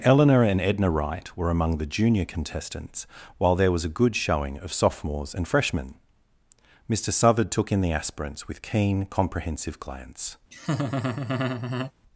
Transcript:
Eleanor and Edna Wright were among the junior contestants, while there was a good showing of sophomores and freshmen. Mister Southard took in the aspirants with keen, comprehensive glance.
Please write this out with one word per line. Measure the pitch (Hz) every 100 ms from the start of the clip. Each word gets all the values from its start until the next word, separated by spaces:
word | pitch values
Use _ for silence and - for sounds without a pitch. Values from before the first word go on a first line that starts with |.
Eleanor | 120 139 147 131
and | 113 95
Edna | 92 101 95
Wright | 78 73 85 - -
were | 85
among | 85 82 78
the |
junior | 76 - 113 107
contestants, | 82 80 76 78 - 80 78 - - - - -
while | 90
there | 90 95
was | 87
a | 82
good | 80 120
showing | - - 80 69 71
of | 87
sophomores | - 101 - 78 73 71
and | -
freshmen. | 85 143 135 80 65 - _ _ _ _ _ _ _ _ -
Mister | 113 -
Southard | - 117 113 95
took | - 104
in | 101
the | 90
aspirants | 78 - - 73 - -
with | -
keen, | - 110 101 98 98
comprehensive | - 92 90 82 76 - -
glance. | - 65 64 - - - _ - - 143 143 131 131 120 135 127 127 123 120 123 131 _ _